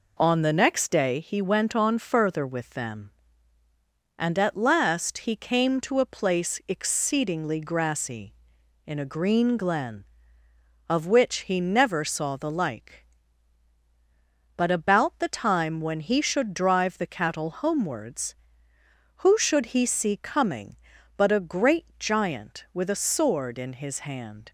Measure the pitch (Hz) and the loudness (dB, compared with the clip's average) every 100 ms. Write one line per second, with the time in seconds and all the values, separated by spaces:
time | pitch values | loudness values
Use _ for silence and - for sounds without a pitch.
0 | _ - 160 165 156 156 269 - - 165 | _ 2 4 4 4 4 4 2 0 2
1 | 135 131 - 202 185 214 220 233 214 226 | 2 -2 -4 -4 0 2 2 2 0 0
2 | - 247 208 165 135 127 - 135 117 107 | 0 2 2 0 -4 -6 -8 -8 -6 -8
3 | 101 _ _ _ _ _ _ _ _ _ | -14 _ _ _ _ _ _ _ _ _
4 | _ - 170 170 208 185 240 330 208 170 | _ -4 -2 2 0 2 2 4 2 0
5 | - - - 220 - 247 254 262 - 269 | -4 -6 -6 -6 -2 0 2 0 -2 -2
6 | 254 - 196 175 170 - - 185 - - | -2 -2 0 0 -2 -8 -8 -6 -4 -2
7 | - 285 214 160 156 156 156 170 160 151 | 0 0 0 -2 -2 -4 -2 -2 0 -2
8 | - 117 98 _ _ _ _ _ - 147 | -6 -10 -12 _ _ _ _ _ -10 -8
9 | 135 156 185 220 240 240 180 160 123 104 | -6 -2 2 4 2 2 0 -2 -4 -10
10 | - _ _ _ _ _ _ _ - 165 | -18 _ _ _ _ _ _ _ -2 -2
11 | 165 233 247 - - 185 180 214 262 165 | 4 4 4 -2 -2 -2 2 2 2 0
12 | 151 - 147 135 151 160 170 110 - - | -4 -4 -4 -4 -6 -2 -4 -4 -16 -20
13 | _ _ _ _ _ _ _ _ _ _ | _ _ _ _ _ _ _ _ _ _
14 | _ _ _ _ _ - 175 180 175 202 | _ _ _ _ _ -4 -2 0 4 4
15 | 311 _ 339 - 226 180 160 160 160 160 | 4 _ -6 -2 0 2 0 -4 -4 -6
16 | 147 262 - 294 233 180 185 185 185 - | -2 0 0 -2 -2 0 2 2 2 -4
17 | 175 - 165 160 160 - 302 320 180 113 | -10 -2 -2 -2 -6 -2 0 0 0 -4
18 | 110 - - - _ _ _ _ _ _ | -10 -10 -10 -12 _ _ _ _ _ _
19 | _ _ 359 440 - 302 233 254 247 - | _ _ 4 4 4 0 0 0 0 0
20 | 214 202 - 302 240 120 101 - _ - | -2 -4 -2 0 0 -2 -10 -18 _ -20
21 | _ - 202 208 170 180 247 330 - _ | _ 0 2 2 0 2 2 2 -2 _
22 | - 214 196 127 107 - - 175 185 196 | -2 0 0 -4 -10 -18 -10 -4 -2 -2
23 | - - 302 160 127 120 127 127 143 135 | -2 0 2 0 -4 -6 -10 -8 -8 -8
24 | 143 135 110 107 110 | -8 -10 -10 -14 -18